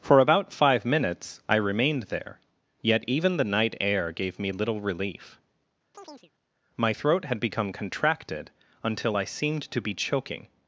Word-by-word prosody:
For 140 - +7
about 155 +9 +6
five 135 -5 +4
minutes 120 - -1
I 110 - +5
remained 115 +7 +1
there, 95 - -8 0.4
yet 115 0 +3
even 170 +8 +2
the 135 -5 +1
night 110 +2 +1
air 100 -4 +1
gave 95 +2 -5
me 100 -1 -2
little 105 +2 -2
relief. 100 -1 -6 1.4
My 115 -2 +2
throat 150 - +1
had 125 -6 -3
become 110 -3 -2
contracted - - -2 0.3
until 110 -1 -1
I 100 -1 0
seemed 150 +6 -2
to 120 - -2
be 105 - -4
choking. - - -3
115 Hz, 150 wpm, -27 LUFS, 100-140 Hz, 1.4 s, For